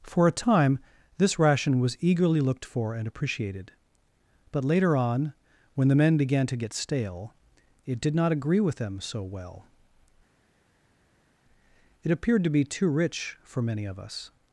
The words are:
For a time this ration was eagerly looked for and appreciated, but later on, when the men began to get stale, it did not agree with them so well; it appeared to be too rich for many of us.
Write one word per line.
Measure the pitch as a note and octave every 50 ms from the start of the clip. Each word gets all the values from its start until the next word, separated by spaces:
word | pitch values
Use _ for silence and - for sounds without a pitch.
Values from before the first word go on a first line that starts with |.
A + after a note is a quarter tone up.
| -
For | - - F3 E3+
a | E3+
time | - - - A#3+ A3+ F3+ C#3+ C3+ C#3 C3 - _ _ _ _ _ _
this | - F#3 G3 -
ration | - D#3+ D3+ C#3+ B2 - D3+ C3 B2+
was | B2 B2 B2 _
eagerly | - F3 F#3 E3+ F3+ E3+ D#3+ D#3
looked | C#3 C3 B2+ - -
for | - - B2+ A2+ A2 A2+
and | A2+ A2
appreciated, | A2 _ - D3 C3 - - A2+ G2 F#2+ F#2+ F#2 - _ _ _ _ _ _ _ _ _ _ _ _ _ _ _ _
but | - D3 C3
later | C#3 D#3+ F#3 F#3 F3 D3+
on, | C3 B2 A#2+ A#2+ B2+ D3+ D3+ - _ _ _ _ _ _ _ _
when | C3+ C3
the | C3+ C#3
men | C#3+ D3+ D#3+ D#3+
began | D3+ C#3+ B2+ C#3+ C#3 C3
to | B2 C3
get | A#2+ A#2 G#2+ -
stale, | - - - D#3 C3+ A2 G2 F2+ F2 G#2 A2+ _ _ _ _ _ _ _ _ _ _ _
it | - B2+ A2+
did | - D3+ D3+
not | E3 E3 E3+
agree | E3 D3 C3 D3 F3 G#3
with | G#3+ E3 -
them | - A#2+ G2+ F#2+ F#2+
so | - - - A2
well; | F#2+ F#2+ G2 F#2+ F2+ F2+ F2 F#2+ - _ _ _ _ _ _ _ _ _ _ _ _ _ _ _ _ _ _ _ _ _ _ _ _ _ _ _ _ _ _ _ _ _ _ _ _ _ _ _ _ _ _ _ _ _ _ _ _
it | D#3
appeared | E3 - - A#3+ A#3+ G#3+ F3
to | E3
be | D3 D3 C#3
too | - - - G3 F3
rich | C3+ D#3 E3+ D#3+ - - - - - _
for | _ - - C3
many | A#2 A#2 A2 G#2 G#2
of | G2 F#2 G2
us. | G2 G#2 - - - - _ _ _ _